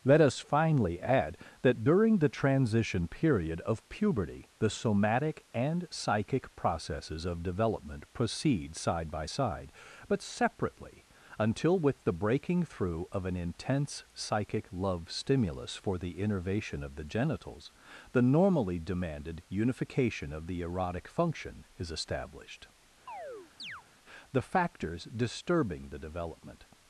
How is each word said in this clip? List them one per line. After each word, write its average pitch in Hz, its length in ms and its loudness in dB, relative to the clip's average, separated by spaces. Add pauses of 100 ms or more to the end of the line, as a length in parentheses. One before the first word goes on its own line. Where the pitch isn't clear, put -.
Let 139 160 8
us 143 200 6
finally 143 600 2
add 90 380 2 (240)
that 117 240 4
during 208 360 6
the 147 100 4
transition 117 800 2
period 87 540 0
of - 260 -2
puberty 92 600 -2 (120)
the 110 100 4
somatic 113 840 2
and 160 380 -2
psychic - 640 -2
processes 80 720 -4
of 85 180 -4
development 90 720 -2
proceed 101 640 0
side 85 340 -2
by 78 160 -4
side, 123 480 -4 (360)
but 202 120 0
separately, - 840 -4 (320)
until 151 400 4
with 143 240 2
the 110 100 2
breaking 135 520 0
through 87 480 -2
of 98 120 -2
an 92 120 -2
intense 127 680 -4 (100)
psychic - 600 -4
love 90 400 -2
stimulus 87 640 0
for 95 200 -2
the 90 220 -6
innervation 98 640 -2
of 71 140 -10
the 80 80 -10
genitals, 110 680 -4 (400)
the 127 120 4
normally 131 580 4
demanded 80 680 -4
unification 113 840 0
of 80 160 -8
the 87 120 -4
erotic 90 460 -4
function - 600 -4 (120)
is 87 140 -6
established. - 720 -8 (1700)
The 127 100 2
Factors 92 640 -2
Disturbing 110 840 -2
the 73 100 -12
Development. 80 680 -10 (240)